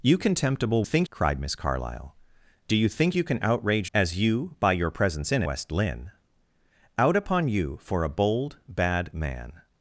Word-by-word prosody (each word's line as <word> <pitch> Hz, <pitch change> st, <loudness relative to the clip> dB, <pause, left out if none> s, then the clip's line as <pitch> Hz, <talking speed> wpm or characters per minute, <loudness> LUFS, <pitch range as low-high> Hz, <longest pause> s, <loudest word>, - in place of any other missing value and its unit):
"You 150 Hz, +8 st, +6 dB
contemptible 135 Hz, -, +1 dB
think!" 160 Hz, -, +1 dB
cried 70 Hz, -4 st, -1 dB
Miss 70 Hz, -, -3 dB
Carlyle, 65 Hz, -3 st, -5 dB, 0.5 s
"do 110 Hz, -, +2 dB
you 110 Hz, +1 st, +4 dB
think 155 Hz, -, +1 dB
you 175 Hz, -, +3 dB
can 135 Hz, -8 st, -2 dB
outrage 105 Hz, -3 st, +1 dB
as 90 Hz, -5 st, +2 dB
you, 115 Hz, -, 0 dB
by 95 Hz, -, +4 dB
your 85 Hz, -2 st, 0 dB
presence 80 Hz, -5 st, -1 dB
in -, -, +2 dB
West -, -, -4 dB
Lynne? -, -, -3 dB, 0.9 s
Out 200 Hz, -, +5 dB
upon 180 Hz, -7 st, +1 dB
you 90 Hz, -10 st, -2 dB
for 85 Hz, -3 st, -2 dB
a 80 Hz, -, -1 dB
bold, 110 Hz, -, 0 dB
bad 90 Hz, -2 st, -1 dB
man!" 65 Hz, -7 st, -8 dB
105 Hz, 170 wpm, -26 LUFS, 80-135 Hz, 0.9 s, You